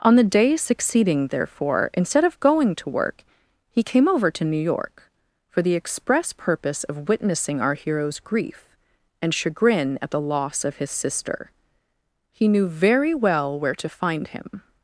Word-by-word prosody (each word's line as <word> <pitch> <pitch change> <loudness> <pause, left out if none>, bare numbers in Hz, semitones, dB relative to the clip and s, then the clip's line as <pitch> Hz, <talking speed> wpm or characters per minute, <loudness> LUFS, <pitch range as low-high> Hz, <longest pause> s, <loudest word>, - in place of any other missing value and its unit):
On 230 +1 +8
the 245 - +8
day 225 +8 +4
succeeding, 225 - +2
therefore, 145 +2 -2
instead 180 - +2
of 355 -1 +1
going 280 - +4
to - - -9
work, - - -3 0.5
he 235 - +1
came 255 +6 +4
over 310 - +2
to 165 - -5
New 155 -1 -1
York, 165 +1 -4 0.4
for 180 - 0
the 180 0 +1
express 255 - -1
purpose 145 -5 -3
of 145 +1 -10
witnessing 170 -10 0
our 140 - +1
hero's 150 -1 -4
grief 225 0 -6 0.5
and 165 -1 -1
chagrin 165 - +1
at - - -8
the 145 - -1
loss 145 -1 -2
of 145 0 -4
his 140 -1 -5
sister. - - -4 0.8
He 220 - +1
knew 200 -3 +3
very 235 - +3
well 150 - 0
where 145 - -1
to 160 - -7
find 165 -1 -4
him. - - -14
175 Hz, 165 wpm, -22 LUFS, 150-230 Hz, 0.8 s, On